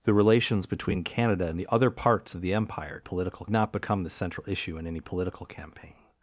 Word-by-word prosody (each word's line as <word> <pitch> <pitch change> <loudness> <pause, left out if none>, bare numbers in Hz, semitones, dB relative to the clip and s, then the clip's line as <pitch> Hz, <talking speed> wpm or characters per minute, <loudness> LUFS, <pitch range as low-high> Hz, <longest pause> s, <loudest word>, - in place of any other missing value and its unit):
The 110 - +4
relations 110 -1 +5
between 90 - -2
Canada 100 -4 +1
and 80 +1 -4
the 95 - -5
other 120 +2 +5
parts 115 -4 +2
of 85 - -9
the 95 +1 -1
Empire 110 +1 -3
political 90 0 -5
not 110 -1 +2
become 105 -2 -1
the 80 - -6
central - - -6
issue 80 - -3
in 80 - -8
any 80 -1 -6
political 90 +1 -5
campaign. - - -17
100 Hz, 200 wpm, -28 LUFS, 90-110 Hz, -, relations